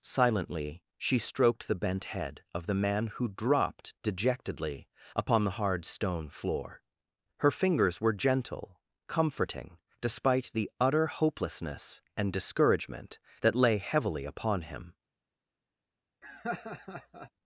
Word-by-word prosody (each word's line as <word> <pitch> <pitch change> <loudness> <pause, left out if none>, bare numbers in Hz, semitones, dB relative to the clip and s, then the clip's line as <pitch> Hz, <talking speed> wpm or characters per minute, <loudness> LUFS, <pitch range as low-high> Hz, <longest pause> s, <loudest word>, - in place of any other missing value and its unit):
Silently 90 - +2
she 130 - +2
stroked 120 0 +2
the 110 - +1
bent 95 +1 -3
head - - -6
of 85 0 -6
the 100 - 0
man 100 +3 0
who 120 +3 -3
dropped 100 - 0
dejectedly 95 - -2 0.3
upon 110 -2 +2
the 100 -1 -2
hard 95 -5 -1
stone 85 -8 +1
floor. - - -5 0.5
Her 145 - +5
fingers 150 - +2
were 110 0 +3
gentle, 125 -5 -1 0.3
comforting, 150 - -2 0.2
despite 125 +2 +4
the 110 -2 -1
utter 150 +6 +4
hopelessness 155 -1 -2 0.2
and 100 -3 -1
discouragement 95 - +2 0.2
that - - +4
lay 120 -3 +5
heavily 100 - -1
upon 105 -6 -3
him. 85 +2 -13
105 Hz, 115 wpm, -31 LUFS, 90-125 Hz, 0.5 s, Her